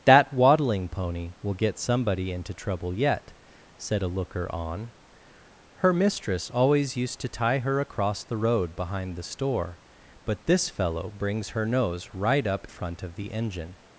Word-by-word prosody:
"That 140 +1 +10
waddling 125 - +5
pony 85 -1 -5
will 100 -1 -1
get 105 +2 0
somebody 100 -7 0
into 90 +1 -7
trouble 90 -1 -5
yet," 140 +9 0 0.4
said 105 -2 -2
a 90 - 0
looker 90 -1 -4
on." 85 +7 -6 0.8
Her 185 0 +5
mistress 175 - +1
always 135 +1 +3
used 125 0 -3
to 130 - -3
tie 120 +4 +1
her 135 +2 +1
across 105 -7 -2
the 115 - -5
road 105 -7 +1
behind 90 -1 -5
the 85 - -8
store, 90 -8 -3 0.4
but 105 - -4
this 180 +2 +4
fellow 85 +1 -3
brings 100 +1 -3
her 110 -1 -1
nose 110 -8 0
right 115 +7 +2
up 95 0 -2
front 85 -1 -9
of 90 -2 -9
the 100 0 -8
engine." 95 -6 -5
100 Hz, 165 wpm, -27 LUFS, 90-125 Hz, 0.8 s, That